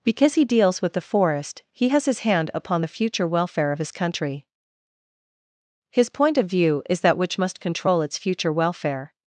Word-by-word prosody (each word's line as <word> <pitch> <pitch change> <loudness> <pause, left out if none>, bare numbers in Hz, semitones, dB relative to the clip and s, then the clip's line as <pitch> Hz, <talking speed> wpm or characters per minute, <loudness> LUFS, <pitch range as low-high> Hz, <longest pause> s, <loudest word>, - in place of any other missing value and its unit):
Because 275 +5 +3
he 310 -1 +4
deals 215 -7 +3
with 180 -3 -2
the 180 - -4
forest, 160 -8 0
he 250 0 0
has 290 +1 +2
his 265 -5 0
hand 185 -8 +1
upon 165 +1 -2
the 165 - -2
future 205 +1 -2
welfare 170 -3 0
of 145 - -6
his 155 -1 -5
country. 150 -6 -4 1.4
His 245 -1 +2
point 295 0 +2
of 255 - +4
view 165 -6 +1
is 180 -1 0
that 175 -1 +4
which 180 +1 -2
must 185 0 -2
control 175 0 0
its 145 -2 -4
future 180 -4 -2
welfare. 155 -4 -2
175 Hz, 185 wpm, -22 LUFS, 160-215 Hz, 1.4 s, he